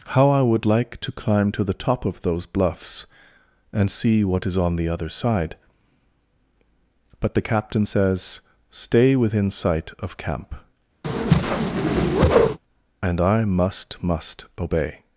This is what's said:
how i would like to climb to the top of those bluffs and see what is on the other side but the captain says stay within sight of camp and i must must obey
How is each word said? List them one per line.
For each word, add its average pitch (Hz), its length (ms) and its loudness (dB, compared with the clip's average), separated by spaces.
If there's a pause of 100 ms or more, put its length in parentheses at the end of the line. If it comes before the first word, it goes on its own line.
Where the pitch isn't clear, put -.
how 135 220 4
i 139 120 2
would 113 240 2
like 110 360 0
to - 100 -6
climb 104 420 0
to 107 100 -2
the 95 120 -2
top - 300 -4
of 98 160 -4
those 85 240 -2
bluffs - 600 -2 (680)
and 104 180 2
see 110 340 2
what 92 220 0
is 90 120 -2
on 87 180 2
the 82 140 -2
other 82 180 -4
side 92 480 -2 (1700)
but - 140 -2
the 104 60 4
captain 107 440 0
says 95 580 0 (300)
stay 131 460 2
within 104 340 2
sight 82 480 -2
of - 180 -10
camp - 380 -8 (2500)
and 87 200 0
i 107 240 2
must 92 580 -2
must 85 420 -4 (140)
obey 78 440 -4 (140)